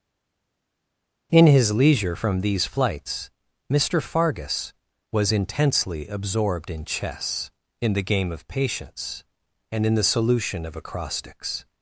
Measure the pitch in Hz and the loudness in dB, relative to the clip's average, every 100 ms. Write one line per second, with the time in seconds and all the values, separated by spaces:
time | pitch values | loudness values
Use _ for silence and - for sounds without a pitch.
0 | _ _ _ _ _ _ _ _ _ _ | _ _ _ _ _ _ _ _ _ _
1 | _ _ _ 165 165 139 107 107 147 131 | _ _ _ 8 10 8 4 4 4 4
2 | 92 85 107 92 101 98 - - 123 76 | 0 0 0 2 0 -2 -2 -2 -2 -2
3 | - - - _ _ _ _ 143 - 170 | -10 -12 -12 _ _ _ _ 0 0 -2
4 | - 165 165 98 73 - - _ _ _ | -2 0 0 -2 -8 -8 -8 _ _ _
5 | _ 107 101 107 95 - 147 - - 80 | _ -2 0 0 -2 0 2 2 -4 -6
6 | 73 101 98 110 104 87 85 80 78 - | -6 -6 -4 -2 0 -2 -6 -8 -6 -6
7 | 87 - - - - _ _ _ 117 101 | -6 -6 -8 -8 -10 _ _ _ 0 0
8 | 95 101 92 80 - 135 135 - 73 - | 0 0 0 -6 -8 -4 -4 -6 -10 -12
9 | - - _ _ _ _ _ 110 110 110 | -12 -14 _ _ _ _ _ -2 2 2
10 | 101 120 113 123 - 90 80 80 - 90 | 2 0 2 0 -2 -6 -8 -10 -10 -8
11 | 78 - - - - - - _ | -6 -8 -10 -14 -10 -10 -14 _